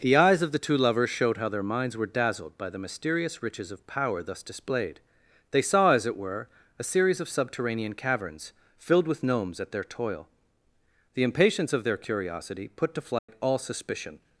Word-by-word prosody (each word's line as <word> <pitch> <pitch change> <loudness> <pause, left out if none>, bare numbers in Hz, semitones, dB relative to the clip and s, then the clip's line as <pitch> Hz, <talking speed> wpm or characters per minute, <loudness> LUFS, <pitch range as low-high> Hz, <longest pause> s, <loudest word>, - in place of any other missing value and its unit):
The 130 +1 +6
eyes 180 +4 +8
of 175 -3 0
the 150 - +2
two 150 0 +1
lovers 120 -2 +4
showed 115 -2 +1
how 110 - -2
their 105 -1 -3
minds 120 +4 -2
were 110 -1 -2
dazzled 115 -1 -1
by 95 -3 -7
the 95 - -10
mysterious 160 - -3
riches 115 - -6
of - - -14
power - - -2
thus - - -9
displayed; - - -4 0.5
they 140 - +5
saw, 195 +4 +6
as 115 -2 +4
it 120 - -3
were, 100 +2 -7 0.3
a - - -5
series 185 +5 +3
of 170 - -5
subterranean 120 -5 -2
caverns 105 - -3 0.3
filled 170 +1 +4
with 155 -1 -2
gnomes 115 -10 -1
at - - -7
their - - -3
toil. - - -6 0.9
The 130 - -1
impatience 170 - +4
of 140 -5 +1
their - - 0
curiosity 95 -1 -6
put 160 0 -3
to 155 - -3
flight 120 -7 -5
all 130 +1 +2
suspicion. - - -7
125 Hz, 190 wpm, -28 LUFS, 110-155 Hz, 0.9 s, eyes